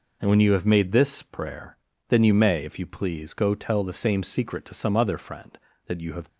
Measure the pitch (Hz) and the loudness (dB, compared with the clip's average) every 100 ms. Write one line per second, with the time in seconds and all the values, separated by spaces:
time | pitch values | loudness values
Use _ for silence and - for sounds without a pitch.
0 | _ _ 101 104 104 98 101 107 92 113 | _ _ 2 4 4 4 4 4 4 2
1 | 139 - - - 76 71 - _ _ _ | 2 -2 -14 -10 -10 -10 -16 _ _ _
2 | _ 120 110 101 107 82 76 - 87 - | _ 2 4 6 4 2 -4 -8 -12 -4
3 | 98 80 78 - 101 101 - 107 95 - | -4 -4 -10 -2 -2 -2 -2 -2 -2 -4
4 | 113 98 95 - 117 85 - - 110 104 | -2 -2 -2 -6 -6 -8 -10 -6 -2 0
5 | 113 78 - 76 - - _ _ - 87 | 0 -4 -8 -16 -16 -20 _ _ -8 -6
6 | 82 80 82 | -6 -8 -12